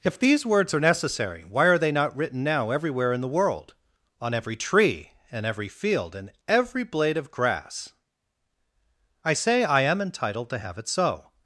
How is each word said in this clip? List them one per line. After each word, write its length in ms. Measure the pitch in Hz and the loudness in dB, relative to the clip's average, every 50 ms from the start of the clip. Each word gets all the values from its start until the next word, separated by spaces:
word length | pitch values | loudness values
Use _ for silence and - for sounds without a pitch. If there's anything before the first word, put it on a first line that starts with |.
| - | -2
If 140 | 185 - | -4 -2
these 280 | - 247 262 294 285 - | 2 2 4 4 2 2
words 260 | 233 208 202 190 - - | 2 2 2 2 2 0
are 60 | 151 | 2
necessary 640 | 151 160 165 - - - - - 113 95 85 85 82 | 4 4 4 4 0 -4 -4 -4 -4 -6 -6 -12 -16
why 220 | 87 101 131 156 | -4 0 4 4
are 100 | 180 180 | 4 4
they 140 | 165 160 156 | 4 2 2
not 240 | 147 147 147 151 - | 2 0 0 0 -2
written 280 | 131 156 151 131 127 131 | -4 -6 -4 -4 -4 -2
now 280 | 151 156 143 113 107 | 0 0 0 0 0
everywhere 420 | 127 151 160 160 131 127 123 123 123 | -2 -2 -2 -2 -2 0 0 0 0
in 80 | 123 | 0
the 60 | 127 | -2
world, 480 | 131 135 175 202 180 107 76 69 - - _ _ _ _ _ _ _ _ _ | -2 0 0 0 0 0 -4 -8 -16 -20 _ _ _ _ _ _ _ _ _
on 140 | 117 120 120 | -4 -2 -2
every 220 | 113 110 113 113 | -2 -2 -4 -8
tree, 560 | 110 - - - 202 220 160 95 78 - - _ _ _ _ | -6 -4 2 4 4 4 4 0 -4 -12 -18 _ _ _ _
and 140 | - 113 104 | -8 -4 -4
every 220 | 113 107 104 104 | -4 -4 -4 -8
field, 480 | 101 - - - 208 208 139 90 82 - | -10 -8 -4 -2 0 0 0 -2 -4 -8
and 160 | 98 98 101 _ _ _ | -12 -12 -12 _ _ _
every 360 | - 208 240 247 240 - 254 240 | 2 2 2 2 0 -4 -8 -8
blade 340 | - - 156 151 156 156 | -4 -2 0 0 0 0
of 120 | 160 143 - | -2 -6 -6
grass? 640 | - - 123 123 101 80 - - - - - - _ _ _ _ _ _ _ _ _ _ _ _ _ _ _ _ _ _ _ _ _ _ _ _ _ _ _ | -2 0 0 2 0 -2 -6 -12 -14 -14 -14 -14 _ _ _ _ _ _ _ _ _ _ _ _ _ _ _ _ _ _ _ _ _ _ _ _ _ _ _
I 100 | 160 156 | -2 -2
say 300 | - - 220 240 247 240 | 0 0 2 2 2 2
I 180 | 156 143 135 | 4 4 4
am 200 | 131 143 170 196 | 4 4 2 0
entitled 480 | 202 185 - - 131 107 101 113 123 - | -2 -6 -4 -4 -4 -4 -4 -4 -6 -6
to 80 | 131 | -6
have 220 | 113 - 92 85 107 | -8 -6 -8 -10 -10
it 80 | 110 | -8
so. 440 | - - 185 180 156 104 - - _ _ _ _ | -4 -2 0 0 0 -2 -4 -12 _ _ _ _